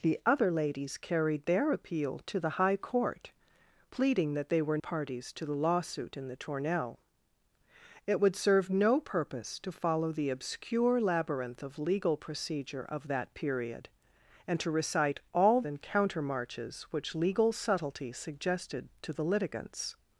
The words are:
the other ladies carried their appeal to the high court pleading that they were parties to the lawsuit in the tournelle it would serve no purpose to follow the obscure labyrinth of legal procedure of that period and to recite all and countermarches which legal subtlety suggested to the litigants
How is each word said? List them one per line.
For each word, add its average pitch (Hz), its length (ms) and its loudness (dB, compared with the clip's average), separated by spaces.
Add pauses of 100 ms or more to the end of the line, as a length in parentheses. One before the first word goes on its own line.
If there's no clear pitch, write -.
the 160 240 2
other 196 260 4
ladies 143 460 -2
carried 156 480 0
their 233 260 4
appeal 147 540 -2
to - 140 -2
the 160 160 0
high 190 220 4
court - 540 -2 (600)
pleading 196 440 2
that 143 140 -2
they 160 140 2
were 151 180 0
parties 135 520 -6
to - 120 -8
the 147 100 -2
lawsuit 160 640 0
in 135 100 -8
the 127 80 -8
tournelle 139 640 -4 (1040)
it 202 140 2
would 196 160 6
serve 196 340 4
no 202 300 4
purpose 147 640 -4
to 190 100 -8
follow 160 400 0
the 156 180 0
obscure 233 680 0
labyrinth 160 640 0
of 139 160 -8
legal 170 380 2
procedure 143 680 -6
of 151 240 -6
that 135 260 -2
period 127 540 -4 (600)
and 170 100 0
to 170 120 -2
recite 151 500 0 (120)
all 214 320 6
and 147 160 -6
countermarches 139 1120 -2
which 156 240 -4
legal 190 360 2
subtlety 156 600 -2
suggested 165 760 -4 (120)
to 156 100 -8
the 151 120 -2
litigants - 720 -4 (240)